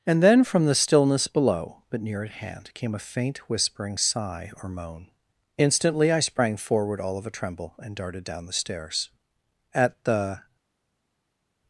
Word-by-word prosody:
And 165 0 +3
then, 230 +7 +9
from 185 -9 +2
the 145 - +3
stillness 140 -1 +4
below, - - -1
but 120 - -5
near 105 -1 -6
at 110 - -11
hand - - -13
came 115 -4 -6
a - - -8
faint, 125 +5 -6
whispering 100 -2 -2
sigh 100 -5 -1
or 95 - -10
moan. 85 -1 -12 0.5
Instantly 155 +2 +4
I 160 0 +3
sprang 125 -5 +1
forward, 105 -1 -2
all 95 +1 -5
of 95 - -11
a - - -7
tremble 85 -4 -9
and 105 - -14
darted 95 -2 -10
down 85 0 -10
the 90 - -11
stairs. 85 -7 -3 0.6
At 125 -2 +1
the 100 -5 -2
105 Hz, 165 wpm, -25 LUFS, 95-135 Hz, 0.6 s, then